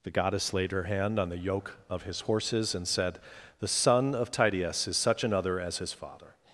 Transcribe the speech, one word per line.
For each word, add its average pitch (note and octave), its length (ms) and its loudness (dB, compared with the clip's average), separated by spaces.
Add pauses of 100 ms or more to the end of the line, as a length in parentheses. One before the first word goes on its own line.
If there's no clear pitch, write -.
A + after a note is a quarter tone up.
The F#2 80 -6
goddess F#2+ 420 2
laid F#2+ 180 2
her G2 120 -2
hand G2+ 360 0
on F2+ 100 0
the F2 80 -6
yoke F#2+ 400 -4 (120)
of F2+ 140 -4
his F#2 180 -6
horses A2 520 0
and F2+ 140 -4
said, F2+ 320 0 (400)
"The G#2 80 -4
son C3 480 4
of A#2 160 -2
Tydeus F#2 560 2
is F#2 100 -2
such - 280 2
another F#2+ 360 2
as F2 180 -6
his F2 140 -6
father. D2 440 -16 (180)